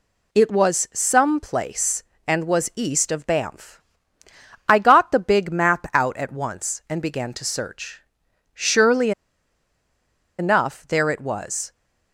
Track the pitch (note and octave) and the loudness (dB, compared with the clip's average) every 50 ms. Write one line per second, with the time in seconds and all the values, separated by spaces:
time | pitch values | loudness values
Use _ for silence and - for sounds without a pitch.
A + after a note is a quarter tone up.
0 | _ _ _ _ _ _ _ G#3 A3 A3 G3+ G3+ F#3+ F#3 E3+ - - - - - | _ _ _ _ _ _ _ 2 2 2 2 2 2 2 0 -2 -6 -6 -8 -6
1 | - - - B3+ C4+ D4 D4+ D4 - - - B2+ F2+ C2+ - - - - - - | -4 2 2 4 4 4 0 -2 -4 -4 -6 -4 -4 -6 -8 -6 -4 -4 -4 -6
2 | _ _ _ _ _ - D#3+ E3 D#3+ E3 F3 E3+ D#3+ - _ - A#3+ D#3 D3 - | _ _ _ _ _ -2 -2 -2 0 0 0 0 0 -4 _ -6 -4 -2 -2 -2
3 | - - E3 D3+ - - E3 D3+ A#2 D#2+ - - - - - _ _ _ _ _ | -2 -2 -4 -6 -2 -2 -2 -2 -2 -6 -12 -16 -20 -20 -20 _ _ _ _ _
4 | _ _ _ _ _ - _ - - - - _ _ - G#3+ G#3+ G3+ A#3+ C4 E4 | _ _ _ _ _ -20 _ -20 -20 -20 -20 _ _ 2 2 4 8 8 8 8
5 | F4 _ - A#3 F3 - G3+ G3+ F#3 E3+ E3+ F3 E3+ F3 F3 E3+ - - - C#3+ | 6 _ -2 -2 2 2 0 2 2 -2 -2 0 2 2 2 0 -4 -2 0 0
6 | B2+ C3 - - C#3 - C3+ C#3 C#3 A#2+ F#2+ F#2 - - - - _ - D#3 E3 | 0 0 -2 -6 -8 -8 -6 -8 -8 -8 -8 -8 -8 -10 -10 -10 _ -8 -8 -6
7 | D#3+ D#3 D3 C#3 B2 A#2+ A#2+ - B2 - - - A2+ - - - - - - - | -6 -6 -6 -6 -8 -8 -10 -10 -8 -6 -6 -6 -8 -8 -10 -16 -16 -16 -16 -20
8 | _ _ _ _ _ _ _ _ _ _ _ - - - - A3+ A3 A3+ B3 B3+ | _ _ _ _ _ _ _ _ _ _ _ -6 -4 0 4 4 4 4 4 2
9 | B3 A3 G3 _ _ _ _ _ _ _ _ _ _ _ _ _ _ _ _ _ | 0 0 -2 _ _ _ _ _ _ _ _ _ _ _ _ _ _ _ _ _
10 | _ _ _ _ _ _ _ - F3 F3+ G#3+ F#3+ B2 C#3 - - - - E3+ D#3 | _ _ _ _ _ _ _ -6 -2 0 2 2 0 -2 -6 -12 -8 -2 0 0
11 | D#3 D3+ D3 - C#3 C3+ A2 G2+ - - - - - - _ _ _ _ _ _ | 0 0 -2 -4 -6 -8 -6 -6 -8 -8 -8 -10 -10 -10 _ _ _ _ _ _
12 | _ _ | _ _